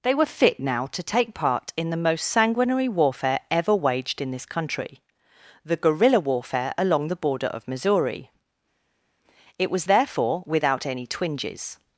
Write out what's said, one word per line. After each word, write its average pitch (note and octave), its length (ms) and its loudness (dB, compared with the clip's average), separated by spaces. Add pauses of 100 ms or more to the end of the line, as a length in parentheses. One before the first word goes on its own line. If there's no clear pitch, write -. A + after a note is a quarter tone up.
They B3+ 120 2
were D4+ 100 4
fit - 340 2
now C3 280 -2
to - 160 -8
take A#3 320 -2
part - 420 0
in E3 140 -2
the E3 120 -2
most E3 220 0
sanguinary B3 640 0
warfare C#3 520 0 (100)
ever E3+ 240 2
waged C3 460 -2
in C3 100 -4
this B2+ 140 -8
country - 540 -6 (640)
the D#3 140 -2
Guerrilla F3+ 420 4
warfare C3 560 -2
along E3 320 2
the F3 80 -4
border C3+ 300 -2
of - 220 -6
Missouri. C3 640 0 (1300)
It F#3 140 -2
was F3+ 160 -2
therefore F3+ 600 2
without D3 400 0
any B2+ 180 -6
twinges C#3 760 -6 (180)